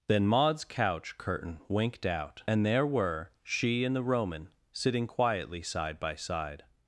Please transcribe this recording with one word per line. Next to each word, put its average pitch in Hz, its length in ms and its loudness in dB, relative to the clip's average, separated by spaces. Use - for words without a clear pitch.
Then 101 200 4
Maud's 147 380 4
couch 95 520 -2
curtain 85 500 -6
winked 107 380 0
out 82 420 -4
and 107 180 4
there 120 200 2
were 95 460 -2
she 120 420 0
and 127 100 0
the 131 80 -2
Roman 98 500 -2
sitting 120 360 0
quietly 95 580 0
side 80 360 -4
by 78 160 -4
side. 76 500 -6